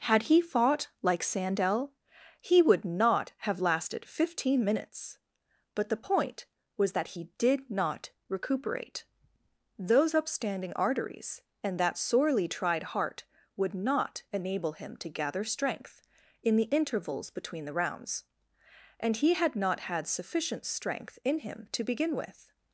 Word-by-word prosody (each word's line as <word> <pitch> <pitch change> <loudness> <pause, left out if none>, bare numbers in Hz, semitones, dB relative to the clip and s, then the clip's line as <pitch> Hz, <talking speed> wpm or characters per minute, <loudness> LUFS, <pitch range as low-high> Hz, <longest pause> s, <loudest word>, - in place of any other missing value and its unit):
Had 220 -1 +5
he 320 +2 +7
fought 290 -3 +2 0.2
like 180 -2 +3
Sandel, 195 +7 0 0.5
he 355 0 +8
would 315 - +6
not 210 +6 +2
have 200 -4 -2
lasted 165 -2 0
fifteen 275 -7 +1
minutes. 210 +2 -3 0.6
But 210 0 -1
the 220 0 -2
point 385 - 0 0.3
was 200 -2 +2
that 175 - -3
he 170 0 -10
did 265 +1 +2
not 190 -7 -2 0.2
recuperate. 270 - -3 0.7
Those 260 - +5
upstanding 215 - -1
arteries 270 - -2 0.2
and 190 -3 -3
that 175 -1 +2
sorely 250 - +3
tried 170 -1 0
heart - - -2 0.3
would 195 0 0
not 250 +9 -1
enable 190 -4 -2
him - - -12
to 165 - -8
gather 155 +5 -3
strength 270 +6 -3 0.4
in 225 -2 +4
the 225 - +3
intervals 280 -7 -1
between 160 -4 -8
the 145 - -8
rounds. 175 0 -2 0.8
And 225 -1 +1
he 310 +8 +5
had 330 -5 +2
not 190 -3 0
had 165 -3 -3
sufficient 325 - -2
strength - - -4
in 280 +5 +1
him 225 -7 -11
to 230 - -2
begin 305 +8 -1
with. - - -9
220 Hz, 140 wpm, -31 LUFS, 185-275 Hz, 0.8 s, he